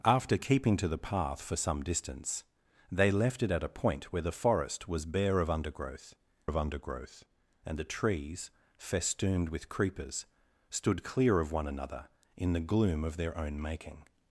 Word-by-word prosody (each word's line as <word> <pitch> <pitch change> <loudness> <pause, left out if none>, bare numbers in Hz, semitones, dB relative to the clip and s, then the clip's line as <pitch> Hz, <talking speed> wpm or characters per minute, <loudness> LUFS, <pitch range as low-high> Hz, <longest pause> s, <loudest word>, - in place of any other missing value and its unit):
After 130 +1 +6
keeping 130 -7 +4
to 90 - +1
the 80 -1 -2
path - - -2
for - - -4
some 75 - 0
distance, 85 -5 -2 0.5
they 100 +2 +6
left 120 +5 +2
it 110 - +2
at 85 - +1
a - - -6
point - - 0
where - - -1
the - - -1
forest - - +2
was 80 -2 -3
bare 95 +3 +3
of 85 - +1
undergrowth 80 -3 -5 0.3
of - - -3
undergrowth, 75 -4 -4 0.4
and 80 -1 -5
the 80 - -5
trees, 85 -6 -1 0.3
festooned 90 -4 +1
with 80 - -7
creepers, 95 -3 -2 0.5
stood - - +1
clear 125 -7 +5
of 80 -1 -1
one 80 -2 -1
another 70 -1 -7 0.3
in 90 0 0
the 85 -1 -1
gloom 95 -7 +3
of 80 +1 -4
their 85 0 -2
own 75 -2 -4
making. 75 +1 -8
85 Hz, 170 wpm, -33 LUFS, 75-100 Hz, 0.5 s, After